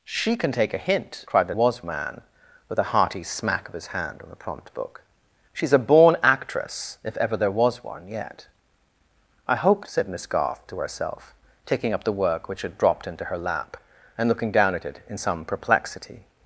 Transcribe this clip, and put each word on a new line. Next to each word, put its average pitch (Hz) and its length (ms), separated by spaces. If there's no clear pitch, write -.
"She - 300
can 170 160
take 113 220
a 95 100
hint!" - 440
cried 92 200
the 87 80
was 117 340
man, 76 380
with - 120
a 98 180
hearty 92 260
smack - 440
of - 80
his 85 120
hand 85 360
on 85 80
the - 100
prompt - 320
book. - 300
"She's 139 200
a 143 40
born 160 460
actress, - 800
if 110 140
ever 110 200
there 98 140
was 120 320
one - 260
yet!" - 380
"I - 80
hope," 202 300
said - 220
Miss 90 180
Garth 73 420
to 92 120
herself, - 540
taking 117 260
up 95 120
the 104 120
work 87 320
which 98 140
had 90 160
dropped 87 280
into 85 200
her 90 120
lap, 85 380
and 117 140
looking 113 220
down 98 220
at 82 120
it - 200
in 101 120
some 85 280
perplexity. - 840